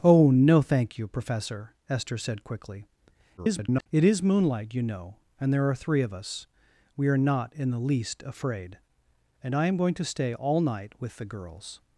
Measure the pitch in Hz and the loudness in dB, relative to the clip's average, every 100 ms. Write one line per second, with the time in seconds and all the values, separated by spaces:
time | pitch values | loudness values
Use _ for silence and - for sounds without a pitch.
0 | 175 170 147 131 143 160 - 135 120 - | 8 8 8 8 8 6 4 0 -2 -6
1 | 107 120 - 113 - 104 107 _ _ 131 | -10 -10 -6 -6 -6 -12 -16 _ _ -8
2 | - 117 - 107 - 113 - 98 101 _ | -6 -8 -8 -10 -10 -14 -14 -18 -18 _
3 | _ _ _ - 139 185 107 127 - 156 | _ _ _ -4 -2 -2 -2 -2 0 2
4 | 180 202 190 196 175 117 110 123 117 98 | 4 4 2 2 2 -2 -6 -6 -4 -6
5 | 87 104 _ _ 135 139 139 131 - 147 | -12 -18 _ _ -2 0 0 -2 0 0
6 | 120 92 101 - - _ _ _ _ - | 0 -6 -12 -14 -14 _ _ _ _ -4
7 | 143 135 139 135 113 156 131 120 131 135 | 0 2 2 0 -4 -6 -4 -2 -2 -2
8 | 104 - 139 - 135 104 90 98 _ _ | -2 -10 -14 -8 -6 -6 -10 -16 _ _
9 | _ _ _ _ 139 143 170 185 180 175 | _ _ _ _ -4 -2 0 0 0 -2
10 | 160 - 127 117 139 160 160 107 104 _ | -6 -4 -4 -4 -2 0 0 -2 -10 _
11 | 120 - 104 107 87 82 - - _ | -12 -10 -12 -12 -12 -14 -18 -20 _